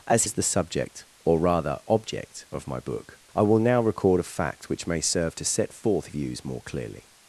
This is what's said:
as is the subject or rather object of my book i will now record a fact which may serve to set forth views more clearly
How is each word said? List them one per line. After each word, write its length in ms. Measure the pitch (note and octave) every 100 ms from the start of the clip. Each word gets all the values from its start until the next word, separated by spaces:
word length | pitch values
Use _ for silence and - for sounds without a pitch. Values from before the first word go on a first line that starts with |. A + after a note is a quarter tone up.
| -
as 180 | A2+
is 120 | -
the 80 | -
subject 600 | - F#2+ E2 C#2+ B1+ - - _
or 140 | - E2
rather 420 | F2 F2 D2 C#2 -
object 600 | A2 - - - - -
of 160 | C#2 C#2
my 140 | B1+
book 380 | - A1 - - -
i 80 | F#2+
will 160 | G#2 A2
now 220 | A#2 B2
record 400 | A2+ - G2 F2+
a 40 |
fact 440 | E2 - D#2 - -
which 180 | - -
may 140 | E2
serve 340 | - F2+ E2 -
to 80 |
set 280 | D2+ - G#2
forth 340 | - A#2 F2+ -
views 380 | D2 C2 A#1+
more 180 | C#2 B1
clearly 480 | - C2+ A1 G1+ - _